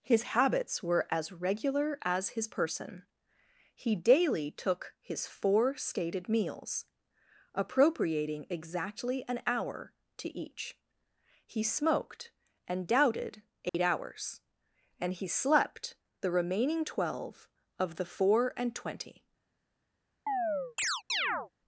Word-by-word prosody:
His 230 -1 +4
habits 270 - +2
were 175 -2 +2
as 160 +1 -1
regular 275 - 0
as 180 +2 +1
his 225 -1 -2
person. - - -3 0.7
He 225 -3 0
daily 230 - +5
took 180 +1 -3
his - - -4
four 225 +8 +2
stated 180 +2 -3
meals, 220 -1 -1 0.7
appropriating 155 - +2
exactly 185 +9 -3
an 245 0 -2
hour 240 0 -2 0.2
to - - -7
each; - - -8 0.7
he 220 - -3
smoked 320 - 0 0.4
and 180 0 -3
doubted 235 -4 +3 0.2
eight 180 0 -1
hours, 180 -1 -1 0.6
and 180 +1 -1
he 185 +1 -6
slept 300 - +3 0.3
the 185 - 0
remaining 200 - +2
twelve - - -4 0.3
of 170 -3 -2
the 185 - -2
four 205 +8 +3
and 240 -1 -2
twenty. - - -8
215 Hz, 105 wpm, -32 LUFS, 180-255 Hz, 0.7 s, daily